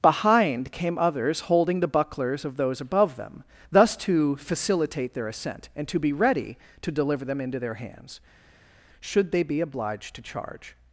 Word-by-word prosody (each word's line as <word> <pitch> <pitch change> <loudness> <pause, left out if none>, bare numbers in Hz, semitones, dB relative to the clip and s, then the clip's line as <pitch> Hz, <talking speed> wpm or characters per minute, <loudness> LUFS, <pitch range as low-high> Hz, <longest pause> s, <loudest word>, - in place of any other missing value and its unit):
Behind 160 - +5
came 170 0 -3
others 160 -2 +1
holding 175 +1 +3
the 175 - +2
bucklers 145 -3 -1
of 145 -4 -7
those 130 -1 -1
above 195 +10 +2
them, - - -13 0.3
thus 215 +2 +8
to 155 -7 +2
facilitate 155 -3 -2
their 120 -4 -5
ascent, 110 - -8
and 150 0 -6
to 175 - -1
be 150 -2 +1
ready 240 - +1 0.2
to 170 - -4
deliver 145 -2 -1
them 135 +1 -4
into 130 0 -5
their 120 -3 -5
hands, 115 -2 -14 0.8
should 200 -3 0
they 175 -1 +3
be 150 -2 -2
obliged 110 -10 -5
to - - -14
charge. - - -11
150 Hz, 170 wpm, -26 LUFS, 130-175 Hz, 0.8 s, thus